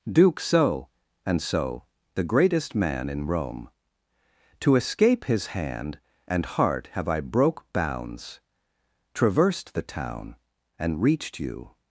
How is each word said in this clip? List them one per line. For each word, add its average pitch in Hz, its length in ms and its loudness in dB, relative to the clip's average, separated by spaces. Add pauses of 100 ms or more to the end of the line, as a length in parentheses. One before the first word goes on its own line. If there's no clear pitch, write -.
(100)
"Duke 165 280 6
So 101 500 2 (380)
and 90 140 2
So, 65 420 -4 (320)
the 95 80 0
greatest 151 500 2
man 71 340 -2
in 71 200 -4
Rome 62 420 -4 (920)
"To 139 140 6
escape 233 500 2
his 113 220 0
hand 71 520 -6 (280)
and 87 180 0
heart 76 480 -2
have 90 140 -4
I 80 140 -2
broke 123 500 0
bounds, 60 680 -6 (760)
"Traversed 139 600 2
the 82 80 -2
town 58 540 -8 (420)
and 82 240 -2
reached 147 360 0
you!" 60 360 -10 (160)